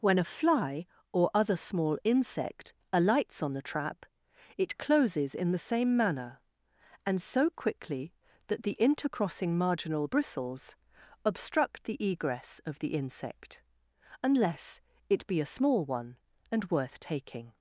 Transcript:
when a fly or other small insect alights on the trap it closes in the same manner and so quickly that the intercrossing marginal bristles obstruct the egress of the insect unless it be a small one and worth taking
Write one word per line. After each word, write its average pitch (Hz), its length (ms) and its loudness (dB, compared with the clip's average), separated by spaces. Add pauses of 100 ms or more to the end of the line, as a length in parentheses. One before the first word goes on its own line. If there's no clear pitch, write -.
when 190 160 4
a 180 60 4
fly 175 640 0 (260)
or 175 220 4
other 208 200 4
small 160 480 0
insect - 720 -2 (180)
alights 190 520 2
on 143 100 -2
the 135 80 -6
trap - 460 -6 (500)
it - 220 -4
closes 220 560 2
in 175 160 2
the 180 80 0
same 247 360 0
manner 139 440 0 (680)
and 190 160 0
so 294 300 2
quickly - 600 -6 (360)
that - 160 -4
the 208 160 -2
intercrossing 226 720 0
marginal 170 580 0
bristles 131 720 -4 (480)
obstruct - 580 0
the 220 160 -6
egress 165 680 -4
of 151 140 -8
the - 160 -4
insect - 640 -8 (640)
unless 233 580 2 (280)
it - 160 2
be 175 160 0
a 143 60 -2
small 254 360 2
one 123 360 -6 (320)
and 214 180 -2
worth 139 300 -2
taking 120 640 -8